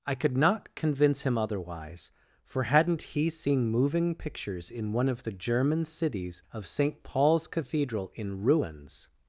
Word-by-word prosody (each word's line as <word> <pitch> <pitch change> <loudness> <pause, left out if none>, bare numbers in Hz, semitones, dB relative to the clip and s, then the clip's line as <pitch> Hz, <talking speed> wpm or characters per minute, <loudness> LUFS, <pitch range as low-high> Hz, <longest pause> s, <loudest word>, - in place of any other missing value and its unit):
I 140 - -1
could 135 0 0
not 170 +10 +3
convince 145 -2 +2
him 130 -4 +1
otherwise, 90 -6 -5 0.4
for 130 - -2
hadn't 155 +6 +4
he 150 +2 -1
seen 140 -7 +1
moving 145 +9 +2
pictures 95 - -7
in 110 -3 -5
one 125 +3 +2
of 125 -2 -2
the 115 - -4
German 130 - +1
cities 105 - -4
of 110 -4 -7
Saint 145 - -1
Paul's 150 +4 +3
Cathedral 130 - -2
in 100 -3 -6
ruins. 85 - 0
130 Hz, 155 wpm, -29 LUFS, 105-150 Hz, 0.4 s, hadn't